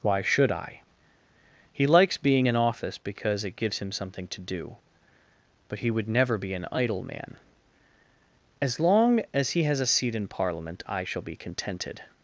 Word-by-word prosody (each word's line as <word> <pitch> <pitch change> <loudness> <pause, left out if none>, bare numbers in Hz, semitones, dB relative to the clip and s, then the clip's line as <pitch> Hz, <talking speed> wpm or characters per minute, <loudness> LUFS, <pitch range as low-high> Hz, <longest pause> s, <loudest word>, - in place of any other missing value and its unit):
"Why 100 -2 +1
should - - +4
I? - - -7 0.9
He 140 0 +1
likes 175 +4 +7
being 135 -2 +4
in 120 -1 +3
office 115 0 0
because 105 +1 -3
it 95 - -7
gives 110 -3 -2
him 95 -1 -7
something 95 -2 -7
to - - -8
do; 90 -2 -8 0.9
but - - -8
he 120 - 0
would 110 -1 -2
never 125 0 +3
be 95 -2 -6
an 90 -1 -5
idle 115 -7 -1
man. - - -11 1.2
As 135 -1 -1
long 220 +7 +5
as 140 -2 +1
he 170 -2 +2
has 145 -2 +1
a 130 - 0
seat 120 -1 +3
in 105 -3 -4
Parliament, 85 -3 -5
I - - -4
shall - - -5
be - - -10
contented." - - -7
115 Hz, 175 wpm, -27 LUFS, 95-135 Hz, 1.2 s, likes